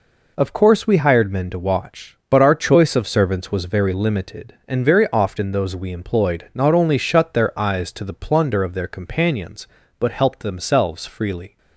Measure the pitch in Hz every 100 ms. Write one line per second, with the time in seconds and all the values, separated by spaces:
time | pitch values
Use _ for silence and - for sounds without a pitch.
0 | _ _ _ - 135 - 214 214 - 190
1 | 143 123 101 95 90 90 92 92 - -
2 | - _ _ 131 139 151 - 170 160 127
3 | 104 110 92 92 - 98 87 104 98 92
4 | 107 101 - 110 - _ _ 131 127 185
5 | 220 113 98 - 98 98 95 90 92 87
6 | 87 117 95 85 - 120 143 175 165 135
7 | - 165 160 120 110 - 104 95 87 -
8 | 98 90 - 156 151 104 92 90 90 -
9 | 90 - 170 123 92 - - _ _ _
10 | 120 - 135 - 104 90 - 139 90 85
11 | - - 107 90 92 _ _